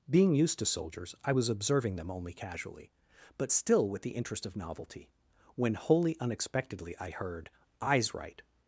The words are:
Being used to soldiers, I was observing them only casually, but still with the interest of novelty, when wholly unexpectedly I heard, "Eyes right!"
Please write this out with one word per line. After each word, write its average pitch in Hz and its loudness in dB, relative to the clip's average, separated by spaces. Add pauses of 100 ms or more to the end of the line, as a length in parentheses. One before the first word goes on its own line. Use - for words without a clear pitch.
Being 175 8
used 160 4
to 107 -4
soldiers, 85 -4
I 139 0
was 127 4
observing 110 0
them 85 -6
only 90 -6
casually, - -10 (460)
but 139 -2
still 175 4
with 98 -4
the 123 -4
interest 113 -4
of 92 -8
novelty, - -10 (440)
when 117 2
wholly 165 4
unexpectedly 104 -4
I 92 -8
heard, 87 -8 (300)
"Eyes 127 2
right!" - -12 (260)